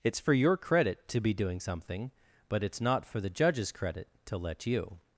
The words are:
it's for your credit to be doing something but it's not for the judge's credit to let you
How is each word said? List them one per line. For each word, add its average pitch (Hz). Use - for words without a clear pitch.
it's 117
for -
your 147
credit 151
to 120
be 107
doing 92
something 90
but 107
it's 101
not 123
for -
the 98
judge's 131
credit 90
to 104
let 85
you 113